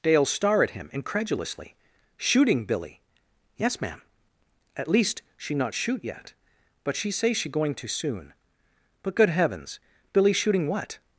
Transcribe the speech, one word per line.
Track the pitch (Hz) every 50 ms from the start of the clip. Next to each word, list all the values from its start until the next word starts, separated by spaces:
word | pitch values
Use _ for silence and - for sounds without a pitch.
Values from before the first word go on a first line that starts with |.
| -
Dale | 160 160 151 139
star | - - - - 202 214 202 131
at | 104
him | - 92 - -
incredulously. | - 139 - - - 202 220 214 151 98 82 - - - 78 - _ _ _ _ _ _ _ _ _
"Shooting, | _ - - - 247 285 247 170 120 110
Billy?" | 92 113 90 82 76 - _ _ _ _ _ _ _ _ _ _ _ _
"Yes, | - 202 247 - -
ma'am. | - 87 73 - _ _ _ _ _ _ _ _ _ _ _ _ _ _ _
At | - 135
least | 151 180 240 214 - - - _ _ _
she | _ - - 151
not | 143 131 110 -
shoot | - - - 262 214 -
yet | 110 82 - - - _ _ _ _ _ _ _ _ _ _ _
but | 147 -
she | - - 208
say | 196 - - 226
she | 226 - - 147
going | 131 151 156 147 139
to | - - -
soon." | - - - 151 117 92 73 67 - _ _ _ _ _ _ _ _ _ _ _ _ _
"But, | - 196 190
good | - 220 185
heavens, | 156 180 175 135 101 78 69 - - - _ _ _ _ _ _
Billy | - 202 196 202
shooting | 196 - - 214 196 185 160
what?" | 143 190 208 - - - - _ _ _